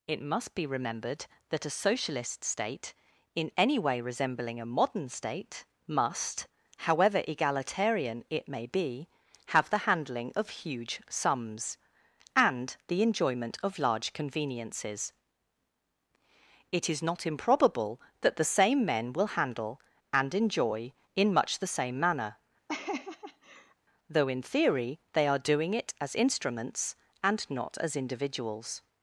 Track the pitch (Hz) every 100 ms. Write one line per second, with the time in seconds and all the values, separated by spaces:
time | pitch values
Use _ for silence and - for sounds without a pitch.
0 | - 151 143 147 - - 147 135 123 113
1 | 117 151 - _ _ 151 147 - 202 254
2 | - 135 120 - - - 107 139 - -
3 | _ _ _ - 160 - 220 285 151 123
4 | 120 120 131 123 120 117 117 120 254 208
5 | 135 - 110 151 - - - _ - 147
6 | 120 - - - - _ _ - - 160
7 | 202 196 - 151 147 139 135 - 208 220
8 | 127 117 - 156 - 131 120 190 156 120
9 | 165 _ _ - - 160 - 208 - 175
10 | 143 120 120 - 214 - 165 123 117 -
11 | - - 175 135 113 107 - - _ _
12 | _ _ - - 226 123 127 - - 175
13 | 226 202 151 123 117 - 131 - 135 110
14 | - - 147 156 143 123 113 - 110 104
15 | - _ _ _ _ _ _ _ _ _
16 | _ _ _ _ _ - _ 175 - 151
17 | 165 175 165 151 - 277 254 - 107 120
18 | - _ - - 156 - 196 277 196 113
19 | 120 139 - - 139 117 110 123 _ _
20 | _ 139 139 180 220 170 117 110 120 _
21 | _ - 208 170 - - 185 - 123 127
22 | 175 156 107 - _ _ _ 302 - 302
23 | 381 - 302 _ - - - _ _ _
24 | _ 156 135 127 - 277 226 143 120 151
25 | _ 160 147 139 - 147 165 220 - -
26 | 143 - 254 - 135 117 120 - - -
27 | _ _ 196 214 - 135 110 - 160 143
28 | 131 123 139 135 113 107 113 - _ _